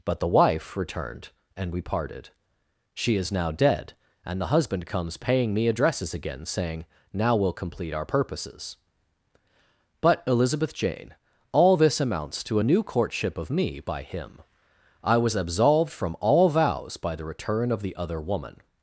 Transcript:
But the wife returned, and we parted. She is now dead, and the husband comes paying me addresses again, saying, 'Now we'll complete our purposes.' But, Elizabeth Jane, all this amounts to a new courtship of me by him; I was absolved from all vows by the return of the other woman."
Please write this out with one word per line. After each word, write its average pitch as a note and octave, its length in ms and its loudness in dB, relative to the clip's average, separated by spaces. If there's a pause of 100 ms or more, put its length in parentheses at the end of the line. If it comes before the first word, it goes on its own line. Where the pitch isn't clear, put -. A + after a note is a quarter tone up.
But F2+ 140 -2
the E2+ 80 0
wife G2 480 2
returned, D#2 540 -6 (260)
and F#2 160 -4
we F2 100 -2
parted. D#2 480 -6 (640)
She - 220 0
is F#2 160 0
now F2 200 0
dead, A2 420 0 (320)
and F#2 160 -4
the E2+ 60 -2
husband G2 380 0
comes E2+ 320 -4
paying B2+ 360 0
me A2+ 140 2
addresses A2+ 460 0
again, D2 320 -8
saying, E2 400 -4 (280)
'Now A2+ 220 2
we'll G2 180 2
complete E2 400 -8
our D#2 120 -4
purposes.' - 720 -4 (1200)
But, - 260 4
Elizabeth C3 480 2
Jane, - 420 -4 (360)
all F3 260 6
this D3+ 220 6
amounts E2+ 460 -2
to G#2+ 140 2
a G#2 60 4
new E3+ 200 4
courtship - 540 -2
of E2 140 -6
me A#2 300 -2
by D2 220 -6
him; D2+ 380 -10 (600)
I A2+ 140 4
was A#2 180 2
absolved A2+ 560 2
from - 300 -4
all D#3 280 4
vows C#3+ 480 0
by E2 200 -4
the D#2+ 80 -10
return A2 480 -2
of G#2 100 -2
the F#2+ 140 -6
other E2 240 -4
woman." D2+ 420 -6 (200)